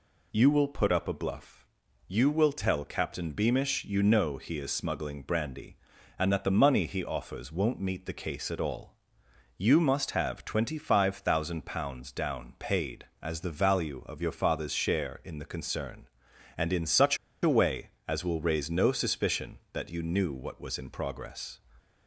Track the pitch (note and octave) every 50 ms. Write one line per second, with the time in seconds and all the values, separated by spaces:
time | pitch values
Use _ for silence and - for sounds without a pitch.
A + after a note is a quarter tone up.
0 | _ _ _ _ _ _ - G#2+ A#2+ C#3+ D3 D3 C#3+ C#3+ - - A2 F#2+ F2+ E2+
1 | - - E2 - E2 D#2 - C#2 - - - - _ _ _ _ _ _ _ _
2 | _ - F2+ G#2+ B2+ D3 D3+ D#3 D#3 D3 C#3 - G2+ G#2+ E2 D2 C#2+ - - -
3 | F2+ - - F#2 E2+ D#2+ C#2+ G#2 G#2+ A#2 B2 C3 C#3 C#3 - - - - G2+ G2
4 | G2+ G#2 A2+ G#2+ F2+ D2+ C#2 C2+ - - E2+ D2 C#2 C2+ - - - E2 D#2 C#2
5 | D2+ D2 D2 C#2+ C2+ - E2+ E2 D2+ C#2+ B1+ C2 A1 G#1 - _ _ _ - -
6 | - - - - F#2+ F#2+ G2 F#2+ - - G2 G2+ C3 D3 C3+ A2 E2+ - - F#2+
7 | F2+ - D#2+ D2 - - C#2+ A#1+ B1 C2 D2+ E2+ G2 A#2 C3 - F#2+ F#2+ F#2 F2+
8 | - - E2+ - - D#2+ C#2+ D2 - - E2+ D#2+ E2 D2 B1+ A1+ G#1+ - _ _
9 | _ _ _ _ _ _ _ - _ _ _ - F#2+ A2 C3+ E3+ E3+ C#3 C3+ C#3+
10 | - - - F2+ D2+ C2 A#1 - - - - G#2+ A2+ - D#3 D3+ - - A2+ G2+
11 | F#2+ F#2+ F#2+ - - F2+ E2 D#2+ D#2 D#2 E2+ D#2+ - - - - D2+ C#2 C2 B1+
12 | C2 - - - D#2 D2 C2+ B1+ A#1 A#1+ - _ - - G2+ F#2 D#2 C2 A#1 -
13 | - _ _ _ - E2 E2 D#2 - F2+ D2+ D2+ G2 F#2+ G2 F#2+ E2 D2+ C#2 B1+
14 | - - D2 D2 E2+ E2 D2+ - G2 F2 D#2+ D2+ D#2 D2+ - - - G#2 F2 D#2
15 | D2 C2+ C2 - - F#2+ D#2+ D2 C#2+ - - E2+ D2+ - - D#2+ C#2+ B1 G#1+ A1
16 | A#1 _ _ _ _ _ _ - - - - - E2+ E2 F2+ F2 E2 - - -
17 | C#3 C#3+ - - _ _ _ _ - E3 C3+ A#2 F#2+ D#2+ C2+ B1 - - _ _
18 | _ - D#2 D#2 F2 F2+ E2+ D#2+ D2+ E2+ D#2 D2+ C#2 D2+ E2 F2 G2+ B2 C3 -
19 | - A2 - - G#2 F2 - - C2+ A1+ A1 - _ _ - D#2 B1+ - E2 E2+
20 | E2 E2 F2 G2+ F#2+ D#2+ C2+ C2 B1+ C#2+ - - C#2+ C2+ - - C2+ B1+ - -
21 | D#2+ C#2 C2+ C2 A#1 A1+ - - - - - - _ _ - - _ _ _ _
22 | _